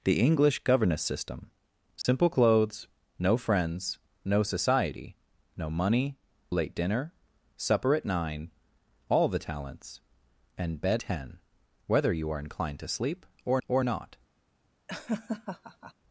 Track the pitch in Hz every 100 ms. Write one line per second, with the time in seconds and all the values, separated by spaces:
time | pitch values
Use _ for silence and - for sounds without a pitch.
0 | - 80 127 156 147 - - 127 101 78
1 | - 73 - 71 - _ _ _ _ -
2 | - 131 175 131 117 113 110 - - _
3 | _ - 90 120 - 98 82 85 - -
4 | _ _ 98 104 104 90 - 131 85 -
5 | - - _ _ _ - 78 82 95 117
6 | 139 139 _ _ _ 87 78 - 87 110
7 | 156 _ _ _ _ - - 107 131 151
8 | 104 90 80 76 82 _ _ _ _ _
9 | _ 135 156 92 - 151 139 - - -
10 | _ _ _ _ _ - 85 78 92 113
11 | - 85 67 80 _ _ _ _ - 117
12 | 143 85 78 76 73 - 80 71 - -
13 | 123 175 - _ - 127 - 127 123 101
14 | - - _ _ _ _ _ _ - -
15 | - 220 - 214 - 180 - _ - _
16 | _